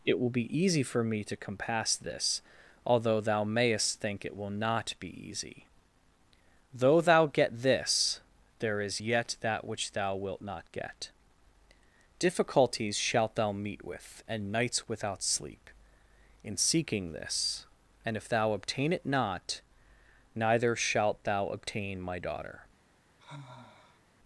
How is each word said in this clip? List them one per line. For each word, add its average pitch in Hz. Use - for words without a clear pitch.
"It 104
will 123
be 120
easy 165
for 120
me 110
to -
compass 110
this, -
although 113
thou 107
mayest 110
think 104
it -
will 101
not 110
be 90
easy." -
"Though 131
thou 160
get 135
this, -
there 104
is 101
yet 117
that 110
which -
thou 98
wilt 95
not 92
get. -
Difficulties 131
shalt -
thou 107
meet 101
with, -
and 104
nights 117
without 104
sleep, -
in 104
seeking 101
this, -
and 110
if -
thou 110
obtain 135
it -
not, 117
neither 117
shalt -
thou 101
obtain 98
my 90
daughter." -